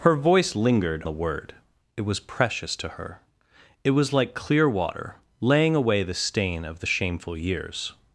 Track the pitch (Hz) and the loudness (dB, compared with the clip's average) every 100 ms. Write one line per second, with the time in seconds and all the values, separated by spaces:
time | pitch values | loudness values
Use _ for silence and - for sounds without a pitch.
0 | 170 151 151 185 170 104 120 120 87 80 | 4 2 4 2 2 0 2 2 2 -2
1 | 80 78 82 71 - - _ _ _ - | -6 -4 -4 -4 -10 -20 _ _ _ -8
2 | 104 98 - - 117 - - - 85 - | -4 -4 -6 0 0 0 -8 -8 -10 -10
3 | 85 87 _ _ _ _ - _ 139 139 | -14 -14 _ _ _ _ -20 _ 2 2
4 | 139 139 123 - - 147 151 98 80 - | 4 2 0 -4 0 4 4 2 -2 -4
5 | - - _ _ 113 147 160 156 117 101 | -12 -14 _ _ 2 4 4 4 4 2
6 | 92 87 - - 95 85 80 82 95 - | 0 -4 -2 0 0 -2 -6 -8 -4 -2
7 | 92 85 - 82 87 85 82 - - - | -2 -4 -6 -4 -2 -4 -6 -10 -12 -14
8 | _ | _